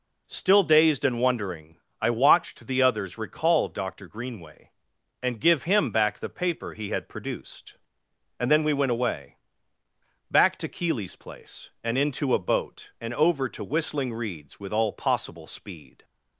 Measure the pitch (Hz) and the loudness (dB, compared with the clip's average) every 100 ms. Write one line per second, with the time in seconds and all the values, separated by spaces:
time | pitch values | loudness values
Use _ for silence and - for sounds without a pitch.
0 | _ _ _ - - 202 156 156 160 143 | _ _ _ -6 4 4 6 4 4 2
1 | 135 120 123 123 98 82 78 - _ _ | 0 2 2 2 -4 -6 -12 -20 _ _
2 | 113 117 139 170 - - 117 127 127 110 | -2 4 4 4 2 -14 -4 2 2 2
3 | 95 - 110 - 160 160 98 95 95 - | -6 -6 -10 -2 2 2 0 -4 -6 -8
4 | 90 110 123 110 78 69 - _ _ _ | -12 -8 -8 -8 -12 -16 -20 _ _ _
5 | _ _ 127 113 151 156 165 208 139 110 | _ _ -6 0 2 2 2 0 2 2
6 | 107 - 104 - 180 156 90 80 101 101 | 0 -2 -10 -4 -4 -4 -8 -8 -4 -4
7 | - 110 127 101 - - - _ _ _ | -6 -8 -6 -8 -10 -18 -20 _ _ _
8 | _ _ _ _ 123 151 151 139 135 120 | _ _ _ _ 2 4 4 0 0 2
9 | 120 78 69 _ _ _ _ _ _ _ | 0 -2 -10 _ _ _ _ _ _ _
10 | _ _ _ 143 180 - 170 - 170 127 | _ _ _ 2 2 0 -8 -2 0 0
11 | 92 - - 67 55 - - _ 117 123 | -2 -10 -12 -12 -14 -18 -20 _ -4 0
12 | 147 139 139 113 90 110 78 - - _ | 0 0 0 2 2 0 0 -14 -20 _
13 | 113 120 165 143 131 - 98 151 151 147 | -8 2 2 4 -4 -4 -2 -2 -2 -4
14 | 131 113 113 82 76 - 98 107 110 - | -2 -4 -6 -6 -14 -10 -2 0 0 0
15 | 135 123 - 82 - - 113 82 69 _ | 0 0 -2 -12 -14 -12 -12 -12 -14 _
16 | _ _ _ | _ _ _